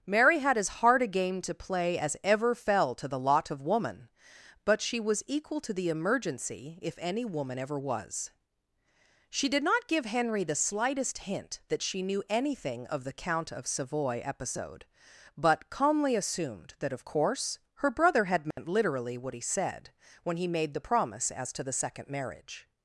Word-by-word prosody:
Mary 235 - +8
had 270 -3 +4
as 200 -4 -1
hard 245 +3 +8
a - - +1
game 185 -2 -1
to 175 - -3
play 175 0 -1
as 150 +1 -1
ever 220 +4 +4
fell 205 - +2
to 140 - -7
the 135 -1 -4
lot 145 +5 +3
of 145 -3 -6
woman, 170 - -1 0.6
but 210 +1 +5
she 240 - 0
was 215 -2 +1
equal 300 +2 -3
to 245 -6 -5
the 185 -3 -2
emergency 165 - -2
if 165 - -6
any 180 +8 -2
woman 145 - -5
ever 140 +2 -4
was. 140 - -4 1.0
She 280 - +1
did 285 +1 +2
not 460 +7 +3
give 320 -4 +1
Henry 225 -3 0
the 155 -4 -2
slightest 245 - +1
hint - - -7
that 465 - -2
she 190 - -1
knew 195 +1 -2
anything 225 - -2
of 150 -4 -4
the 135 0 -8
Count 165 -1 -3
of 125 - -10
Savoy 140 -4 -1
episode, 130 -4 -6 0.5
but 160 -2 +4
calmly 285 -2 +3
assumed 175 - -3
that 145 -3 -3
of 125 - -10
course 160 - 0 0.2
her 285 -1 +1
brother 320 -9 +5
had 175 -5 0
meant 155 +1 -8
literally 135 - +1
what 130 +1 -8
he 120 - -11
said - - -2 0.3
when 175 -1 -2
he 180 +1 -1
made 160 -3 -1
the - - -4
promise 165 - +1
as 130 0 -6
to 150 - -5
the 135 -1 -6
second 140 - -2
marriage. 140 -5 -8
180 Hz, 185 wpm, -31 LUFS, 145-235 Hz, 1.0 s, Mary